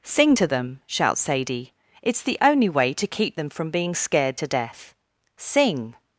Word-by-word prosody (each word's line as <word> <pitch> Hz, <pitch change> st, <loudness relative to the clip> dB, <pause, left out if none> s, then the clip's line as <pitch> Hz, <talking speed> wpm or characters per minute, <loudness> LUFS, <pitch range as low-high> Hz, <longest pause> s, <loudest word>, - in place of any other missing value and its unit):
"Sing 295 Hz, -1 st, +5 dB
to 185 Hz, -7 st, +3 dB
them!" 130 Hz, -1 st, -4 dB
shouts -, -, +1 dB
Sadie. 130 Hz, -3 st, -3 dB, 0.3 s
"It's 240 Hz, +1 st, -1 dB
the 260 Hz, -, -2 dB
only 275 Hz, -7 st, +5 dB
way 135 Hz, -4 st, +2 dB
to 205 Hz, +6 st, -2 dB
keep 215 Hz, -3 st, -3 dB
them 155 Hz, -3 st, -6 dB
from 160 Hz, +2 st, -7 dB
being 175 Hz, 0 st, -2 dB
scared 135 Hz, -4 st, +1 dB
to 155 Hz, -, -4 dB
death. 125 Hz, -4 st, -5 dB, 0.4 s
Sing!" 160 Hz, -, 0 dB
155 Hz, 175 wpm, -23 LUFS, 130-215 Hz, 0.4 s, Sing